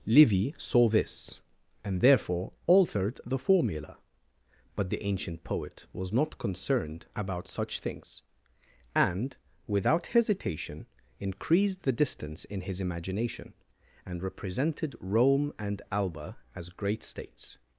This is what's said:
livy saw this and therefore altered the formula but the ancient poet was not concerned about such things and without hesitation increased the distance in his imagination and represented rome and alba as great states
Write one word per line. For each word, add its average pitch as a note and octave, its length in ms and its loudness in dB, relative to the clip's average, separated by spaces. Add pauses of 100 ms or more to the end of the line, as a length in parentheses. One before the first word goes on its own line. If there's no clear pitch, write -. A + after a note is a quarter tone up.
livy A#2 520 6
saw A#2+ 320 4
this - 520 -2 (420)
and F#2+ 180 -2
therefore G2 520 4 (140)
altered B2 580 2
the B2+ 120 -2
formula B2 600 0 (760)
but F#2+ 160 -2
the - 140 -2
ancient F#2+ 400 -4
poet E2 480 -6
was F#2 200 -4
not C#3 260 0
concerned F2+ 680 -2 (100)
about G2 320 -4
such - 320 -6
things - 420 -8 (760)
and A2 400 0 (320)
without A2 400 0
hesitation A2+ 800 -2 (340)
increased F#3 640 0
the C3+ 80 2
distance D#2+ 540 -4
in G2 160 -6
his F#2 180 -4
imagination F#2 760 -4 (520)
and F2+ 180 -4
represented B2+ 760 -2
rome C3+ 600 2
and G#2 220 -4 (100)
alba F#2 460 -4 (180)
as F2 140 -8
great G#2 340 -4
states - 560 -12 (180)